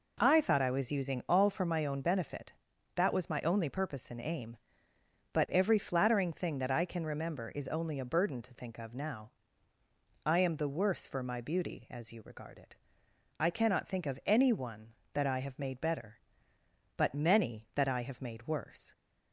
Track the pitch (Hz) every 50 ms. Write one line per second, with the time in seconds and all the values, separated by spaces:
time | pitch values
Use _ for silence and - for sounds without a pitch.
0 | _ _ _ - 214 254 311 320 - - 151 139 135 127 127 139 131 - 147 139
1 | 135 135 135 123 - - 175 190 202 208 - - 185 170 165 160 151 143 139 139
2 | 135 165 190 202 - - - - - - - _ _ _ _ _ _ _ _ -
3 | 180 196 - 185 170 - 160 147 - 160 185 208 175 139 - 190 190 - - 127
4 | - - 120 120 - 143 170 147 117 113 120 - _ _ _ _ _ _ _ _
5 | _ _ _ _ _ _ _ 156 - - - 180 190 196 226 202 - - 175 170
6 | 185 226 233 202 185 175 156 - - 170 151 131 131 127 131 143 180 - - 175
7 | 165 156 151 151 160 170 160 127 117 - - 143 131 - 135 160 170 165 151 139
8 | 127 123 - 170 190 185 143 120 110 - 120 - 123 117 110 - 117 110 117 127
9 | 147 156 127 107 107 - _ _ _ _ _ _ _ _ _ _ _ _ _ _
10 | _ _ _ _ _ 151 165 180 185 175 160 139 151 143 139 156 196 208 160 -
11 | - - - 135 127 127 123 120 120 143 160 185 175 - - - 117 _ - 120
12 | 113 - 117 113 104 - - - 110 113 107 - 92 _ - _ _ _ _ _
13 | _ _ _ _ _ _ _ _ 151 175 - - 226 220 190 151 - - - 185
14 | - 147 127 139 _ - 208 240 269 262 226 143 131 117 110 104 107 113 - _
15 | _ _ _ 151 143 135 131 131 131 139 131 - 143 135 131 - - 160 165 127
16 | - 107 110 _ _ _ _ _ _ _ _ _ _ _ _ _ _ _ _ -
17 | 156 - - 147 151 165 190 220 170 117 117 107 - _ _ - 139 139 131 123
18 | 120 131 127 - 135 120 113 110 117 151 156 135 - - - - - - - _
19 | _ _ _ _ _ _